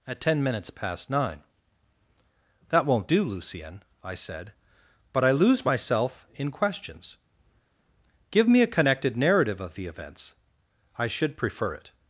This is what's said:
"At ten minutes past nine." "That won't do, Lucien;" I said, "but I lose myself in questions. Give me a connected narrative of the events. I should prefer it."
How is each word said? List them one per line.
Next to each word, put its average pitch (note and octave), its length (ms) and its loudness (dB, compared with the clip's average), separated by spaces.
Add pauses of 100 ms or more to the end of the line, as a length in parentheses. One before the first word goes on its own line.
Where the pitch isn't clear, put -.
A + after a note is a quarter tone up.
"At B2+ 140 -8
ten D#3 220 2
minutes A#2+ 260 -2
past - 400 -8
nine." A#2+ 340 -2 (1300)
"That D#3+ 160 4
won't A#2+ 240 2
do, F#3+ 160 2
Lucien;" F2+ 580 -8 (200)
I F#2 120 -10
said, F2+ 400 -10 (580)
"but B2 120 2
I C3 80 6
lose G#3 340 4
myself B2 680 0
in C#3+ 160 -6
questions. - 680 -6 (1120)
Give A3+ 180 4
me A#3+ 140 8
a A3+ 40 6
connected C#3 500 2
narrative C3 440 2
of F2+ 140 -8
the F#2+ 120 -8
events. D#2+ 480 -12 (640)
I A#2 80 -2
should C#3 300 -4
prefer G#2 380 -2
it." - 180 -18 (180)